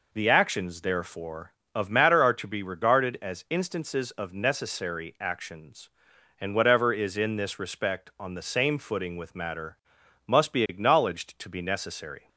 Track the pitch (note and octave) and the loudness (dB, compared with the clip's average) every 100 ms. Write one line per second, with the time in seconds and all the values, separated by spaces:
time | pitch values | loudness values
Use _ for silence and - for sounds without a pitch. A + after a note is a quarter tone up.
0 | _ A2 G#2+ D3 G3 G#2+ F2+ E2+ F#2+ F2+ | _ -2 4 6 4 -2 -6 -6 -2 -2
1 | E2 F2 E2 D#2+ E2+ _ _ A2+ G2 A#2 | -4 -10 -10 -10 -14 _ _ -4 0 4
2 | D#3 E3+ B2+ A#2+ G2+ G#2 F#2+ F2 A2+ C3 | 6 6 4 2 -6 -8 -8 0 4 4
3 | B2+ A#2+ G2 F2+ - E3+ F3+ F3 D3+ C#3 | 2 -4 -8 -8 -4 -4 -2 -6 -4 -4
4 | B2 - F#2+ G2 A#2+ C#3 A2+ - F2+ E2+ | -6 -8 -8 -2 -2 -2 -6 -6 -6 -6
5 | E2 _ F#2+ F2 - D#2+ D2+ - - _ | -8 _ -8 -6 -10 -14 -18 -20 -20 _
6 | _ _ _ _ G2 G#2 A#2 B2 A#2+ G#2+ | _ _ _ _ -2 4 6 6 6 2
7 | G2+ G2+ A2 G#2+ G2+ - F#2+ - G2+ F#2+ | -2 0 -2 0 -4 -6 -10 -4 -4 -4
8 | - - G2 F2+ - B2 C#3 D3 - G2+ | -10 -12 -10 -8 -4 0 0 0 -4 -4
9 | F2+ F2 E2 F#2 E2 D#2+ D#2+ - _ _ | -4 -8 -10 -8 -6 -6 -10 -16 _ _
10 | _ _ - C3 D#3 C3 A2 F2+ A2+ D#3 | _ _ 2 2 2 0 -2 2 4 4
11 | A2 E2+ - _ F#2+ F2+ F2 G2 F#2 - | 4 -4 -12 _ -10 -8 -4 -4 -6 -12
12 | D#2 C#2+ _ | -12 -16 _